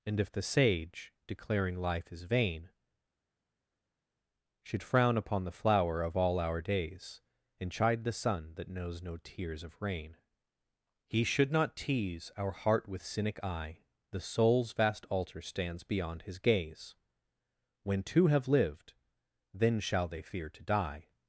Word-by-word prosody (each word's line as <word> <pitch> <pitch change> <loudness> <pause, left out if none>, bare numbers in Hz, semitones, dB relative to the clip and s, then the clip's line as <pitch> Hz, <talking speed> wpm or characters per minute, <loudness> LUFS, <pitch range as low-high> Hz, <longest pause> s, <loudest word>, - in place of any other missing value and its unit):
And 105 0 -2
if 100 -3 0
the 100 - -3
sage, 95 - +2
declaring 95 -4 -2
life 90 -2 -3
is 85 0 -12
vain, 90 -6 +1 1.9
Should - - -5
frown 120 -2 +5
upon 100 -3 -1
the 90 - -6
flower 90 -3 +3
of 85 +1 -3
all 90 -1 +3
our 85 0 -1
days 90 0 -4 0.4
And 90 -1 -6
chide 115 +2 +2
the 120 0 -1
sun 85 -8 -2
that 95 - -9
knows 85 -2 -7
no 85 -2 -8
tears 85 -2 -9
of 85 +2 -16
rain, 85 -6 -5 0.9
He 115 +1 +2
should 140 +4 +3
not 160 0 +2
tease 95 - -2
our 100 -1 -2
heart 110 +3 +1
with 95 -2 -8
cynic 105 -1 -3
eye 80 -4 -6 0.3
The - - -5
soul's 115 0 +3
vast 105 -1 +2
altar 90 -4 -3
stands 85 0 -5
beyond 85 -5 -4
his 95 -2 -11
gaze 95 -8 +1 0.9
When 100 -1 -1
two 170 - +5
have 145 -4 +4
lived 95 - +2 0.6
then 115 +1 +4
shall 90 -3 0
they 80 -1 -8
fear 85 -5 -8
to 80 - -20
die? 90 -9 -1
95 Hz, 150 wpm, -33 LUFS, 85-110 Hz, 1.9 s, frown